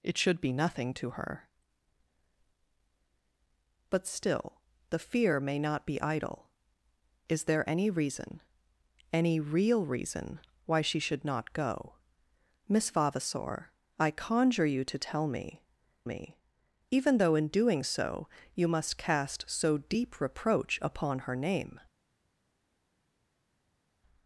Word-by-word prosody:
It 175 - -3
should 180 -3 +4
be 135 -4 0
nothing 135 -4 -1
to 120 - -5
her, - - -8 2.4
but - - +1
still - - -2 0.3
the 165 - -1
fear 220 - +2
may 140 +1 -2
not 150 0 -1
be 150 -4 -3
idle. 155 0 -3 0.8
Is 160 -1 +1
there 155 -2 +2
any 180 +7 +2
reason, 155 -8 -3 0.7
any 165 0 +3
real 185 +8 +3
reason, 125 -5 -5 0.3
why 160 -1 +3
she 155 +2 +1
should 150 -1 -1
not 135 -7 -4
go? - - -4 0.7
Miss 220 +2 +4
Vavasor, 150 -3 -1 0.3
I 155 -1 +4
conjure 230 +1 +3
you 135 -3 +1
to 140 - -4
tell 155 +3 -2
me 125 -4 -7 0.4
me, - - -10 0.5
even 265 0 +5
though 170 -6 +6
in 155 0 +2
doing 215 +9 +3
so - - -2 0.3
you 175 -2 +2
must 160 -1 0
cast 145 -5 0
so 155 -2 +2
deep 210 - -3
reproach 150 - +1
upon 140 -4 -2
her 125 -1 -5
name! 165 +7 -2
155 Hz, 120 wpm, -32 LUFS, 145-185 Hz, 2.4 s, though